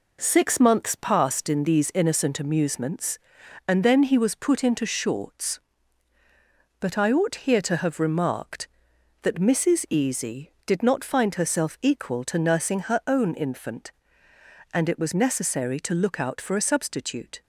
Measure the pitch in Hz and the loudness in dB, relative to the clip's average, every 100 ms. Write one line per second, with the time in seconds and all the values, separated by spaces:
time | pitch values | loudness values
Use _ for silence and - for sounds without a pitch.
0 | _ _ - 339 - - 240 226 - - | _ _ 2 2 2 4 4 4 -2 -8
1 | - 196 135 - - 147 151 156 143 190 | 0 2 2 0 -2 0 2 2 2 0
2 | 165 156 147 143 147 156 143 - 127 190 | 0 2 -2 -2 -2 0 0 -2 -6 -6
3 | - - _ _ - - - 185 233 262 | -8 -10 _ _ -20 -10 0 2 6 4
4 | 269 262 220 - - 262 247 233 220 - | 6 4 2 -2 0 2 2 0 -4 -4
5 | 208 107 - _ - - _ _ _ _ | -2 -4 -6 _ -8 -8 _ _ _ _
6 | _ _ _ _ _ _ _ _ 190 208 | _ _ _ _ _ _ _ _ -4 0
7 | 208 277 415 - - 233 - 170 180 - | 2 2 0 -2 2 2 2 -2 -2 0
8 | 160 160 170 110 - - - _ _ _ | 0 2 0 -2 -8 -14 -16 _ _ _
9 | _ _ 175 170 196 262 - 339 - 156 | _ _ -4 2 2 2 2 2 0 0
10 | 135 127 117 123 151 _ - 185 233 269 | 0 -2 -8 -10 -16 _ -4 0 2 0
11 | - 269 214 185 165 - 160 - 269 285 | 0 0 0 0 -2 0 -2 0 0 0
12 | - 123 127 170 160 165 - 196 180 233 | -4 -6 -4 -2 2 0 0 -4 -2 -4
13 | - 269 208 - 143 127 - 117 - _ | 0 0 0 -2 -6 -6 -10 -12 -14 _
14 | _ _ _ _ - - - - 165 - | _ _ _ _ -20 -20 -4 -2 -2 -2
15 | 160 175 254 - 190 139 123 135 - 175 | -2 0 0 0 -4 -2 -4 -4 -4 -2
16 | 196 - 131 - - 196 - 294 - - | -2 -2 -6 -6 -4 -2 0 -2 -2 -8
17 | - 123 - - | -8 -10 -12 -18